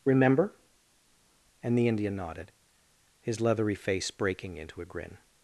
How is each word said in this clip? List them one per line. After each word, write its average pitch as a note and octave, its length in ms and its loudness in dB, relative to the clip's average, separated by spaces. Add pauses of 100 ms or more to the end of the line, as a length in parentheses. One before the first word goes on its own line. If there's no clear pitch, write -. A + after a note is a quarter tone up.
"Remember?" C3+ 520 4 (1040)
and A#2+ 160 0
the A#2+ 100 4
Indian G#2 280 -2
nodded, F2+ 360 -12 (680)
his A2+ 220 -4
leathery G#2+ 340 2
face - 340 -4
breaking F#2+ 460 -4
into D#2 240 -14
a E2+ 60 -12
grin. F2 320 -14 (260)